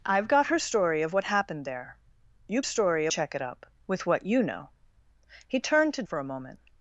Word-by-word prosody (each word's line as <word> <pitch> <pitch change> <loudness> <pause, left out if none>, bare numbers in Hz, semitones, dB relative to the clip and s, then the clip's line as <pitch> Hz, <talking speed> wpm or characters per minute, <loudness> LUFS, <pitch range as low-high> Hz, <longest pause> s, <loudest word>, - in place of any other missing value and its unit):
I've 195 +2 +2
got 285 +3 +5
her 335 - +3
story 175 - +1
of 160 - -3
what 195 0 +1
happened 195 -8 -1
there. 125 -2 -9 0.5
You 255 +7 -1
story 170 - +1
check 160 -2 -1
it 140 - -5
up 125 -2 -9 0.2
with 190 -1 -3
what 175 +1 +1
you 250 +5 +3
know." - - -6 0.8
He 260 0 -1
turned 305 +1 +4
to 265 - -4
For - - -6
a - - -4
moment. 135 -1 -11
190 Hz, 205 wpm, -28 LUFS, 155-245 Hz, 0.8 s, got